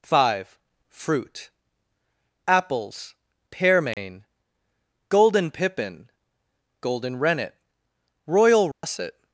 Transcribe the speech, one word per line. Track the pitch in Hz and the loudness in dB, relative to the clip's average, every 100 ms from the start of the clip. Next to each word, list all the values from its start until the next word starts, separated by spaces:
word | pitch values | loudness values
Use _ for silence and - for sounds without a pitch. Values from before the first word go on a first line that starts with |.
Five, | - 151 127 101 95 _ _ _ _ | 2 2 2 0 -8 _ _ _ _
Fruit. | - - 147 - - - _ _ _ _ _ _ _ _ _ - | -12 -2 -2 -4 -18 -20 _ _ _ _ _ _ _ _ _ 0
Apples: | 185 180 127 104 - - _ _ _ _ | 0 0 -6 -6 -14 -20 _ _ _ _
Pearmain, | - 185 185 139 104 98 92 _ _ _ _ _ _ _ _ _ | -2 2 2 0 -8 -12 -16 _ _ _ _ _ _ _ _ _
golden | 196 220 202 165 | 4 4 4 -2
pippin, | - 180 185 101 80 - _ _ _ _ _ _ _ | -4 -4 -4 -8 -10 -20 _ _ _ _ _ _ _
golden | 127 123 127 127 | -6 -4 -6 -2
rennet, | 151 160 104 _ _ _ _ _ _ _ - | -2 -2 -6 _ _ _ _ _ _ _ -2
royal | 185 226 226 180 | 2 4 4 2
russet. | - - - 87 _ _ | -4 -12 -10 -10 _ _